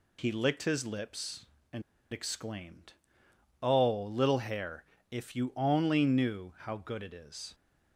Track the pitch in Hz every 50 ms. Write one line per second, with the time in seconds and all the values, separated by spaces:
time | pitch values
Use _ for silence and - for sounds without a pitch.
0 | _ _ _ - - 120 107 110 117 139 147 - - 165 156 131 110 113 107 104
1 | 110 - - - - - - - - _ _ _ _ _ - 117 - _ _ _
2 | _ _ 117 - - - - - - 110 110 98 87 82 82 87 87 - - _
3 | _ _ _ _ _ _ _ _ _ _ _ _ - 123 135 131 127 120 110 104
4 | 101 104 110 117 131 139 139 123 110 110 110 104 95 85 80 78 _ _ _ _
5 | _ _ 120 120 117 - - 123 123 123 - 120 135 139 147 156 165 160 156 151
6 | 147 139 131 131 127 120 107 98 92 90 - - - 113 110 104 90 - 117 107
7 | 101 92 87 87 80 73 - - - - - _ _ _ _ _ _ _ _